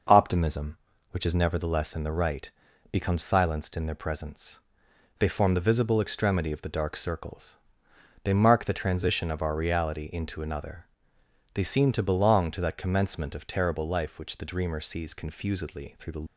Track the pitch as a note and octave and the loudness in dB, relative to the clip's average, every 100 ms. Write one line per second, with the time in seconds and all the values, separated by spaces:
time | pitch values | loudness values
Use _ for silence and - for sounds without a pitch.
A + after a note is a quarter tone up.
0 | - G2+ - F2 D#2+ D2+ D2 - _ _ | 10 8 8 2 2 0 -6 -10 _ _
1 | _ F2+ E2+ F2 E2+ E2+ E2+ D#2+ D#2 E2 | _ -4 0 2 2 2 0 -2 -2 -4
2 | D#2 D#2+ E2+ C#2 - _ _ _ _ G2 | -4 -2 -2 -4 -10 _ _ _ _ -2
3 | - F2 - F#2+ F2 D#2 - E2 D#2 D2+ | 0 -2 2 2 2 0 -6 -6 -6 -4
4 | D#2+ D2+ D2 C#2+ - - _ _ _ _ | -4 -6 -8 -12 -14 -16 _ _ _ _
5 | _ _ G2 - G2 F#2 F#2+ A#2 A2+ A2 | _ _ -2 4 4 4 4 2 2 0
6 | G2 - G#2+ F#2 D#2 D2+ D#2 D#2+ D#2 - | 0 0 0 2 -2 -4 -6 -4 -4 -4
7 | F2 E2 - - - - _ _ _ _ | -4 -6 -10 -12 -14 -16 _ _ _ _
8 | - - - G2 A2+ A#2 - - G2 F2+ | -20 -8 0 4 6 6 2 -2 0 0
9 | F2+ - E2+ D#2 D#2 D#2 E2 E2+ D#2+ D2+ | 0 0 -4 -4 -2 -2 0 0 -2 -4
10 | D2+ E2+ D#2+ - D#2 D2+ - E2 - _ | -8 -6 -6 -6 -6 -6 -8 -16 -20 _
11 | _ _ _ _ _ - F#2 C3 C#3 A#2+ | _ _ _ _ _ -2 0 4 4 2
12 | F#2+ F#2 G#2 G#2+ E2+ F2 F2 - F#2 F#2+ | 0 4 6 4 2 -2 -4 -2 -2 0
13 | G2 - D#2+ D2+ - G2 F2+ D#2 D#2+ F2+ | 0 -2 -6 -8 -6 -2 0 0 -2 -2
14 | D#2 - D#2 - D#2+ F2+ F2+ D#2 - E2+ | -4 -8 -12 -10 -6 -4 -2 -4 -6 -6
15 | D#2+ - E2 - G2+ F#2+ D#2+ D2 C#2+ - | -8 -8 -8 -6 -4 -4 -6 -10 -14 -12
16 | - D#2 D#2 | -10 -8 -8